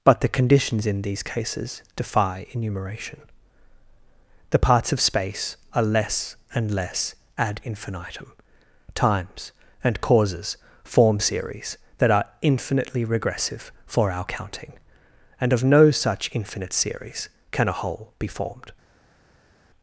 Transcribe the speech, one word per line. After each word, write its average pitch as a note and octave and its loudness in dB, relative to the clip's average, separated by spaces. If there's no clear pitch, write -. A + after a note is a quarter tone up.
But B2+ 8
the B2 2
conditions B2 2
in G2+ -2
these G2+ -6
cases - -8
defy F#2+ -2
enumeration: G#2 -6
the - 2
parts A#2+ 4
of C3+ 0
space - -4
are A#2+ 4
less - 0
and A2 -2
less - -4
ad G#2 -2
infinitum, G2 -10
times G2+ 0
and A#2 0
causes G2+ 2
form A2 4
series - -6
that A#2+ 4
are G#2 4
infinitely C3 0
regressive - -4
for G#2+ 2
our F2+ -4
counting, - -12
and B2 2
of A#2+ 2
no D3 8
such - -2
infinite G2 -6
series - -6
can A2+ 0
a F#2 -2
whole - -8
be G#2+ -4
formed. - -8